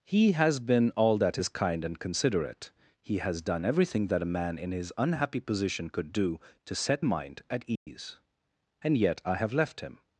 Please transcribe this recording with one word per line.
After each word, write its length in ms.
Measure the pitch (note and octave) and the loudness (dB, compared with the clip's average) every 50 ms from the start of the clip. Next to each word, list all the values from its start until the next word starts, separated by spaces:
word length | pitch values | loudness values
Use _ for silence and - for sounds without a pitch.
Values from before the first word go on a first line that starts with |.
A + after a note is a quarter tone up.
| _ | _
"He 280 | - F#3+ G#3 A3 G#3+ | 2 4 6 6 6
has 280 | F3 D#3 D#3 D#3+ D3 C3 | 6 4 4 2 2 0
been 320 | A#2+ A#2+ B2 A#2+ A#2 A#2 | 2 2 4 4 4 2
all 260 | - - A2 A2+ A2 | 4 4 4 4 4
that 200 | G2+ G2+ F2+ - | 4 2 2 2
is 120 | - F2+ - | -2 -4 -4
kind 340 | _ - G2+ F2+ E2+ E2 D#2+ | _ -2 0 0 0 -2 -4
and 160 | E2 E2+ - | -6 -6 -6
considerate: 720 | - F#2 E2+ - - C3+ G#2 F2 D2+ B1+ A1 _ - - _ _ _ _ _ _ | -6 -6 -2 0 0 2 2 2 0 -2 -8 _ -18 -20 _ _ _ _ _ _
he 160 | _ - G#2 | _ -4 -4
has 240 | F#2 - G2 F2 E2 | -2 -2 -2 -4 -2
done 240 | D#2+ G2+ F2 E2 E2+ | -2 -2 -2 0 0
everything 420 | G#2+ C#3+ F3 F#3 - - G#2+ G#2 | 0 2 2 0 2 0 -2 0
that 160 | F2+ F#2+ F2 E2+ | 0 0 0 0
a 120 | F2 F2 | -2 -2
man 220 | F2 F2 F2 E2+ | -2 -2 -4 -4
in 140 | D2+ E2+ F#2 | -6 -6 -6
his 220 | F#2 F2+ F2 F2 - | -4 -4 -6 -6 -4
unhappy 440 | - B2 E3 E3+ C#3 D3 C3+ - B2 | -2 0 0 0 -2 -2 -4 -4 -8
position 480 | - - G#2+ G2 G2+ F#2+ - - E2+ D#2+ | -4 -4 -2 0 0 -2 -2 -4 -8 -6
could 240 | - - E2 D2+ - | -4 -6 -6 -4 -2
do 260 | G#2+ G2 F2+ E2 - - - _ _ _ | 0 0 0 -2 -6 -12 -20 _ _ _
to 120 | - - | -10 -8
set 300 | - - - C#3 D3 | -4 0 -2 0 0
mind 400 | - C3 F#2 D#2 C#2+ C#2 C#2 - - _ | 0 0 0 -2 -4 -10 -14 -18 -10 _
at 160 | B2 B2 - | -8 -8 -4
ease. 520 | - A#2 - _ - - - - - - _ _ _ _ _ _ _ _ _ _ _ _ _ | -6 -6 -6 _ -18 -18 -16 -18 -18 -18 _ _ _ _ _ _ _ _ _ _ _ _ _
And 120 | - D#3 D#3 | -2 0 2
yet 280 | A#2+ G#2 F2+ D#2+ - _ | 4 4 2 2 0 _
I 120 | F#2 F#2 | -2 0
have 180 | F#2 A2 G#2+ A#2+ | 0 0 0 2
left 260 | D3+ D#3 - - - | 0 0 0 -4 -12
him. 180 | - C2+ B1+ _ _ _ _ | -14 -14 -14 _ _ _ _